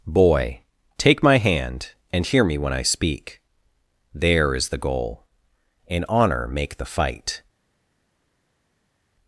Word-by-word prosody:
Boy, 90 +2 +3 0.4
take 145 +1 +5
my 140 -3 +7
hand 75 - -2 0.2
and 90 -1 -1
hear 130 0 +3
me 75 -4 -2
when 70 -1 -4
I 65 -1 -4
speak. - - -2 0.7
There 80 -6 +2
is 65 - -1
the - - -5
goal. 65 -3 -6 0.6
In 85 0 -4
honor 110 - +2
make 70 +3 -6
the - - -9
fight. - - -4
80 Hz, 125 wpm, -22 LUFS, 65-100 Hz, 0.7 s, my